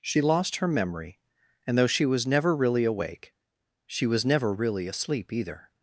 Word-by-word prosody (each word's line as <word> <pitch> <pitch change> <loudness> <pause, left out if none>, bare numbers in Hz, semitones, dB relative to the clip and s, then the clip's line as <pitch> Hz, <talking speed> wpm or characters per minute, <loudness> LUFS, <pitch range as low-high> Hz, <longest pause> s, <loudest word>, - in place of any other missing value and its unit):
She - - +1
lost 160 +5 +2
her 185 - -1
memory, 90 - -3 0.5
and 125 -1 0
though 125 0 +5
she 150 - +2
was 130 -3 +1
never 145 +6 +3
really 120 -4 +2
awake, 110 -3 -4 0.5
she - - -2
was 115 0 +1
never 130 -7 +2
really 100 -4 -3
asleep 110 - -4
either. 115 0 -7
125 Hz, 175 wpm, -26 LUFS, 110-145 Hz, 0.5 s, though